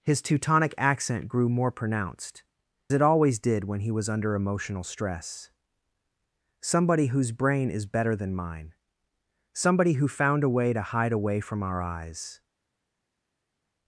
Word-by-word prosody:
His 150 -3 +2
Teutonic 155 +1 +2
accent 130 -6 +1
grew 120 +2 +1
more 125 +1 +1
pronounced, 110 -5 -6 0.5
it 140 - +3
always 150 -5 +5
did 110 -3 0
when 100 0 -5
he 115 +2 -3
was 110 0 -2
under 105 -1 -1
emotional 100 -1 -4
stress. 90 -3 -7 1.1
"Somebody 170 -3 +3
whose 130 -1 0
brain 135 +1 +1
is 105 0 -5
better 115 +2 0
than 100 -2 -5
mine. 85 -2 -9 0.8
Somebody 180 -1 +4
who 145 0 +1
found 140 +2 +1
a 140 - +4
way 120 -1 +1
to 110 - -2
hide 115 +3 -1
away 105 -1 -1
from 105 -1 -6
our 90 -1 -3
eyes. 85 -2 -9
115 Hz, 145 wpm, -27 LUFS, 100-140 Hz, 1.1 s, always